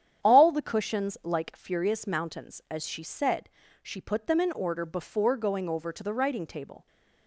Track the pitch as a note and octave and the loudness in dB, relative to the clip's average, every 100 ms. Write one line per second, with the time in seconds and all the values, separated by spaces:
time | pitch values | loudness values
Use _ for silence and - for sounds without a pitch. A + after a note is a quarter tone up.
0 | _ _ G#3+ B3+ E4 D4 - A3 - G#3 | _ _ 8 10 10 6 -2 -2 0 -2
1 | G3 - E3+ E3+ E3 - - F3 F#3+ G#3+ | -4 -6 -2 -2 -2 -12 -4 -2 0 -2
2 | - E3 E3 - - - _ D#3 - - | -2 -4 -4 -10 -14 -20 _ -8 -8 -10
3 | - - C#4 F#3 - _ - _ - G3 | -12 -2 0 0 -6 _ -20 _ -12 -12
4 | - G#3 - D#4+ F4+ - F3+ E3 E3+ E3+ | -4 -4 0 0 0 -2 -4 -4 -4 -6
5 | - G#3+ G#3+ C4 G#3 G3 F3+ D#3+ E3 E3 | -4 0 0 2 -2 -2 -2 -4 -6 -8
6 | F#3+ A3 C4+ B3 D#3+ D#3 C3+ - _ _ | -6 -2 -2 -4 -8 -10 -12 -16 _ _
7 | _ _ | _ _